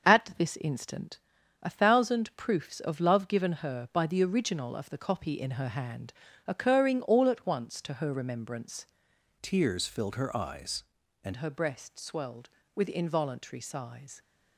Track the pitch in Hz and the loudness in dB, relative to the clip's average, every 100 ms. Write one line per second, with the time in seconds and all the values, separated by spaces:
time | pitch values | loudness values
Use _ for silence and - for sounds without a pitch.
0 | 180 226 - - 170 - 156 123 - - | 10 8 6 -2 -2 -2 -4 -4 -6 -10
1 | - - _ _ _ _ - - 208 247 | -10 -14 _ _ _ _ -10 2 6 6
2 | 220 240 220 - - 185 - - - 151 | 4 0 -2 -4 0 0 -2 -8 -6 2
3 | 175 196 190 202 185 165 151 123 120 175 | 4 4 4 0 0 -2 -4 -6 -2 0
4 | 160 185 185 226 233 165 120 123 - 147 | 2 2 2 2 0 -4 -4 -8 -8 -8
5 | - 185 160 143 131 120 127 113 123 117 | -4 -2 -2 -4 -4 -4 -4 -4 -6 -10
6 | 117 _ - - - 185 254 262 269 254 | -14 _ -20 -14 -8 -2 4 4 4 2
7 | - 233 262 - - 139 117 - - 139 | 4 6 6 2 -2 -2 -4 -10 -10 -4
8 | 151 135 127 120 113 117 117 - - _ | -2 -2 -4 -6 -6 -8 -10 -14 -16 _
9 | _ _ _ _ - 190 139 90 - - | _ _ _ _ -2 2 2 0 -4 -2
10 | 101 117 131 117 82 - - - _ _ | -4 -2 -4 -2 -4 -8 -8 -10 _ _
11 | _ _ 98 113 156 139 160 135 - - | _ _ -8 -6 -8 -4 -4 -4 -18 -16
12 | - 160 131 120 120 _ _ - 196 180 | -10 -8 -8 -12 -20 _ _ -2 -2 0
13 | 170 160 143 123 - 127 - 143 120 120 | 0 0 0 -6 -10 -12 -10 -10 -10 -14
14 | 139 - _ _ _ | -18 -20 _ _ _